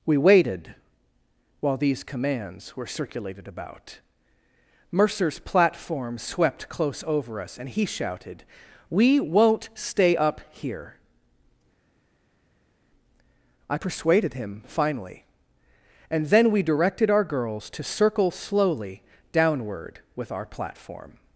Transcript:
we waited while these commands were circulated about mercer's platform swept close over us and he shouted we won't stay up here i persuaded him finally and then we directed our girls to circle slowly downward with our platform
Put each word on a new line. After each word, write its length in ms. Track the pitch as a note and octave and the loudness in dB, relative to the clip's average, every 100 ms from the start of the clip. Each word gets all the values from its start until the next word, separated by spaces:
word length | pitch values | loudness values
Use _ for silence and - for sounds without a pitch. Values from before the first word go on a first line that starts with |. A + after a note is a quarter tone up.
we 140 | - D3 | 2 4
waited 580 | D#3+ G3+ C3 F#2 D#2+ - _ _ _ _ _ _ _ _ | 8 8 6 -4 -12 -20 _ _ _ _ _ _ _ _
while 180 | D3 C3+ | -2 0
these 260 | C#3+ C3 | 0 -2
commands 720 | - C3 C#3 B2+ G2 F#2 - | -6 -4 -4 -4 -6 -12 -14
were 120 | - A#2+ | -12 -10
circulated 600 | - C#3+ A#2+ G2 G2 F#2+ | -8 -6 -6 -8 -10 -12
about 520 | F#2 F2 - - - _ _ _ _ _ _ _ _ _ | -12 -12 -14 -20 -20 _ _ _ _ _ _ _ _ _
mercer's 460 | F3 G#3 - E3+ - | 0 0 2 -2 -2
platform 800 | - F#3+ E3+ - - D3 A#2+ A#2 | 0 2 2 0 -8 -6 -6 -8
swept 500 | - - D#3 - - | -8 0 0 0 -14
close 340 | - D3+ - | -2 -2 -2
over 340 | D#3+ D3+ A#2+ G#2+ | -2 -2 -2 -8
us 200 | F#2 - | -8 -12
and 100 | C3 | -8
he 160 | G3 | -2
shouted 580 | G#3 - A2 F2+ - F2+ - - - - _ | -2 -2 -6 -6 -12 -16 -20 -20 -20 -20 _
we 300 | F3 A#3+ C#4+ | 4 4 4
won't 500 | D#3+ F3+ A3+ A3+ - | 4 4 4 2 -4
stay 400 | - - - F3 | -14 -6 2 4
up 240 | E3+ D3+ D3+ - | 4 0 -2 -20
here 440 | - C#3 F2+ D2 _ _ _ _ _ _ _ _ _ _ _ _ _ _ _ _ _ _ _ _ _ _ _ _ _ _ _ - | -10 -8 -8 -12 _ _ _ _ _ _ _ _ _ _ _ _ _ _ _ _ _ _ _ _ _ _ _ _ _ _ _ -8
i 80 | |
persuaded 640 | D3 F#3+ - E3 F#3+ F3 | -6 -6 -2 2 4 2
him 280 | C3 G2+ G2+ - | -6 -8 -10 -6
finally 580 | - D3+ C3+ F#2 G2 _ _ _ _ _ _ _ _ _ | -2 -2 -2 -10 -16 _ _ _ _ _ _ _ _ _
and 160 | D#3 D3+ | -4 4
then 240 | G#3+ A#3 | 6 6
we 100 | G#3 | 4
directed 480 | D#3 D3+ F3+ - G#3+ | 2 2 2 2 2
our 140 | G#3 | 2
girls 480 | F3+ C#3 A#2 G#2+ - | 2 -2 -4 -6 -10
to 120 | - | -12
circle 460 | - - G#3+ G#3+ F#3 | -10 2 2 4 0
slowly 720 | - - G3+ F#3+ C#3 G2+ F#2+ _ _ _ | -2 -2 2 2 0 -6 -12 _ _ _
downward 680 | D#3+ D#3+ D3 G#2+ F2+ E2 - _ | 2 2 2 -4 -8 -10 -16 _
with 160 | - A#2 | -10 -6
our 140 | G2 | -6
platform 720 | G#2+ - F#2+ - - F2 - - _ | -8 -8 -8 -10 -16 -14 -14 -20 _